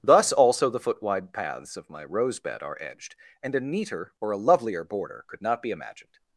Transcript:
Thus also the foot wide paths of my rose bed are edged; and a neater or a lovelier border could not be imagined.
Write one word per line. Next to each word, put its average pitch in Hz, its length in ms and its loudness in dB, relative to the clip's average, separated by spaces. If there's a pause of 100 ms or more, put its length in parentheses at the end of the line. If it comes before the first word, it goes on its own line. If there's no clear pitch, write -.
Thus 180 280 8
also 127 380 6
the 120 100 -4
foot - 240 -2
wide 95 320 -4
paths 73 420 -8
of 82 140 -16
my 76 140 -14
rose 107 360 -2
bed 58 220 -8
are 73 180 -10
edged; - 360 -14 (260)
and 131 120 -6
a 135 60 0
neater 135 600 -6
or 107 120 -4
a 101 60 -2
lovelier 110 460 2
border 90 440 -8
could - 160 -16
not 117 200 -2
be 113 100 -6
imagined. - 480 -14 (160)